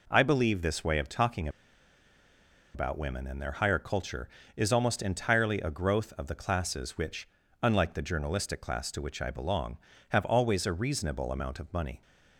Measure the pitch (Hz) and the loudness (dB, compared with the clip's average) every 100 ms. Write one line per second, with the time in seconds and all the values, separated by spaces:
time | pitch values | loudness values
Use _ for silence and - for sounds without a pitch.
0 | - 113 135 139 120 98 82 - 85 78 | 4 4 4 4 4 2 0 0 0 0
1 | 71 - 120 - 76 - _ _ _ _ | 0 0 0 0 -6 -8 _ _ _ _
2 | _ _ _ _ _ _ _ - 67 76 | _ _ _ _ _ _ _ -4 -4 -2
3 | 73 65 67 67 69 - 104 90 - 101 | -2 -2 -4 -4 -6 0 2 2 0 -4
4 | - 60 60 - - - 104 120 120 - | -2 -8 -10 -16 -18 -2 2 4 4 0
5 | 101 90 - 113 110 104 82 76 92 104 | -2 -2 2 4 4 0 -2 0 2 2
6 | 107 - 73 80 - 92 90 71 64 - | 0 -10 -8 -6 -2 0 0 -4 -6 -4
7 | 80 - - _ _ _ 120 104 82 - | -4 -6 -14 _ _ _ 4 4 4 0
8 | 71 82 73 98 - 71 - 60 65 - | -2 -2 0 -2 -2 -6 -4 -6 -4 -6
9 | 71 - 62 62 73 95 60 62 - - | -6 -4 -6 -4 -2 -2 -2 -10 -16 -20
10 | _ 107 - 117 120 95 104 85 127 143 | _ 0 4 2 4 2 0 -2 -2 -2
11 | 80 71 62 65 67 67 78 87 73 57 | -2 -2 -4 -4 -4 -6 -6 -4 -4 -8
12 | _ _ _ | _ _ _